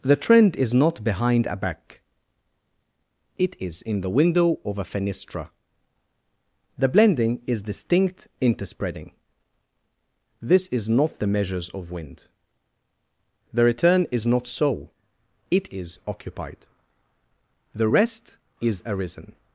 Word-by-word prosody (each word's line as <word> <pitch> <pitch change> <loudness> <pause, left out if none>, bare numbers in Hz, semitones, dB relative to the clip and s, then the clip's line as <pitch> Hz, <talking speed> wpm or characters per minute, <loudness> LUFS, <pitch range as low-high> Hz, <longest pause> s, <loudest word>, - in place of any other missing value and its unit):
The 140 +2 +5
trend 225 +1 +6
is 125 -3 0
not 145 -1 +3
behind 120 +3 +1
a - - -4
back. 95 - -8 1.4
It 185 0 -1
is 90 -3 -6
in 105 -3 -3
the 95 - -4
window 170 - +3
of 100 0 -5
a - - -2
fenestra. 100 0 -6 1.3
The 135 +1 +2
blending 130 - +3
is 115 -5 -2
distinct 180 - -1
interspreading. 115 -7 -3 1.3
This 185 +10 +4
is 115 - -3
not 140 +8 +1
the 105 - -3
measures 95 -3 -2
of 90 -3 -10
wind. 85 -5 -12 1.2
The 120 +1 +3
return 170 +10 +4
is 120 -3 0
not 125 +1 +1
so, 135 +1 +1 0.6
it 190 +1 0
is 85 -3 -7
occupied. - - -10 1.1
The 110 0 0
rest 225 - +1 0.2
is 115 -6 0
arisen. 95 -6 -5
120 Hz, 120 wpm, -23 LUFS, 100-165 Hz, 1.4 s, trend